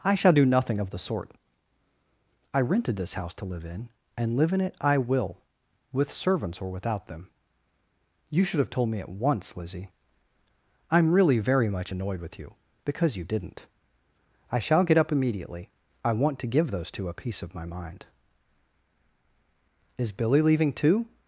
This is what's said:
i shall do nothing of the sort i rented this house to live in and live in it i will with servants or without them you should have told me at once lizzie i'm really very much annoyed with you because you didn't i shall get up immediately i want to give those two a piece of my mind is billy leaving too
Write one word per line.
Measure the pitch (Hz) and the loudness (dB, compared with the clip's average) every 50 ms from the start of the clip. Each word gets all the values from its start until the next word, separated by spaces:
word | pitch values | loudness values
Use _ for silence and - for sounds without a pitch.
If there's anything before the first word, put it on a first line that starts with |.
| - | 2
i | 190 202 | 2 0
shall | 185 - 190 160 | 6 6 6 8
do | 147 139 | 8 6
nothing | 131 127 127 127 - 110 104 | 6 4 2 2 2 -2 -2
of | 101 92 | -2 -4
the | - | -4
sort | 92 - - 117 95 - - - _ _ _ _ _ _ _ _ _ _ _ _ _ _ _ _ _ _ _ _ _ _ _ - | -8 -6 -4 -4 -6 -6 -10 -18 _ _ _ _ _ _ _ _ _ _ _ _ _ _ _ _ _ _ _ _ _ _ _ 0
i | 139 | 0
rented | 127 123 180 240 226 - 107 | 2 2 0 0 0 -2 -2
this | 95 90 - - | -2 -4 -4 -4
house | 92 87 85 - | -6 -6 -8 -10
to | - 104 | -10 -8
live | 92 90 85 82 | -8 -8 -8 -8
in | 82 85 95 120 117 _ _ _ _ _ | -10 -10 -10 -12 -12 _ _ _ _ _
and | - 120 113 117 | -4 -4 -2 0
live | 127 156 165 | 0 0 0
in | 190 190 | 0 -2
it | 190 180 - _ | -2 -4 -6 _
i | - 147 143 | 0 0 2
will | 139 123 117 131 131 104 90 90 _ _ _ _ _ _ _ _ _ _ _ - | 0 0 0 0 -2 -2 -4 -8 _ _ _ _ _ _ _ _ _ _ _ -2
with | 127 143 - | -2 -2 -2
servants | - - - 180 190 160 110 87 90 - | -4 -4 0 0 0 0 -2 -6 -6 -8
or | 98 92 | -8 -8
without | 92 92 - 117 110 98 - | -8 -6 -4 -4 -4 -4 -6
them | - 85 80 95 _ _ _ _ _ _ _ _ _ _ _ _ _ _ _ _ _ _ _ _ _ | -10 -14 -14 -14 _ _ _ _ _ _ _ _ _ _ _ _ _ _ _ _ _ _ _ _ _
you | 147 165 196 | 0 0 0
should | - - 151 | 2 2 0
have | 127 - | 0 0
told | - 131 123 113 | 0 0 0 0
me | 113 104 | 0 -4
at | - - | -6 -8
once | 92 101 113 143 139 98 90 - - | -8 -2 0 0 0 0 -4 -8 -8
lizzie | 90 85 85 87 87 98 - _ _ _ _ _ _ _ _ _ _ _ _ _ _ _ _ _ _ _ _ | -8 -8 -8 -8 -10 -12 -12 _ _ _ _ _ _ _ _ _ _ _ _ _ _ _ _ _ _ _ _
i'm | 160 175 165 160 | 2 4 4 4
really | 170 190 190 156 127 | 4 4 4 4 4
very | 113 101 127 135 135 117 104 | 2 2 2 2 2 2 0
much | 101 92 90 - | -2 -4 -4 -6
annoyed | 92 92 95 101 98 87 | -6 -4 -4 -4 -4 -6
with | 85 85 - - | -8 -10 -12 -12
you | 73 - - _ _ _ _ _ _ | -14 -14 -16 _ _ _ _ _ _
because | - 143 - 170 156 110 | -6 -2 0 0 0 0
you | 95 82 | -2 -4
didn't | - 107 107 92 - - - - _ _ _ _ _ _ _ _ _ _ _ _ _ _ _ _ _ | -4 -4 -4 -4 -6 -14 -16 -20 _ _ _ _ _ _ _ _ _ _ _ _ _ _ _ _ _
i | - 120 | -4 -4
shall | - - 156 170 190 | 0 2 2 2 4
get | 160 160 | 6 4
up | 160 151 - | 4 4 4
immediately | 151 139 131 127 104 95 85 - 78 87 95 _ _ _ _ _ _ _ - | 2 0 0 0 -2 -4 -6 -8 -10 -12 -12 _ _ _ _ _ _ _ 0
i | 123 113 | 0 2
want | 110 131 151 139 - | 4 2 2 2 0
to | - | -6
give | 117 113 147 170 135 | 0 2 2 2 2
those | 104 90 82 - | -2 -4 -4 -6
two | - - 98 87 | -6 -6 -6 -6
a | 85 | -6
piece | - - 123 107 - 95 | -6 -6 -6 -6 -4 -8
of | 85 - | -8 -8
my | 87 82 | -8 -8
mind | 87 90 90 87 80 85 92 - _ _ _ _ _ _ _ _ _ _ _ _ _ _ _ _ _ _ _ _ _ _ _ _ _ _ _ _ _ _ _ _ _ _ _ _ _ _ | -8 -8 -8 -8 -10 -12 -14 -20 _ _ _ _ _ _ _ _ _ _ _ _ _ _ _ _ _ _ _ _ _ _ _ _ _ _ _ _ _ _ _ _ _ _ _ _ _ _
is | - 123 110 98 | -4 -4 -4 -2
billy | - 117 113 131 151 | -2 2 4 4 4
leaving | 156 156 156 151 160 147 | 6 6 4 4 4 0
too | 127 - - 147 190 226 226 - _ _ _ | 0 2 4 4 4 4 0 -6 _ _ _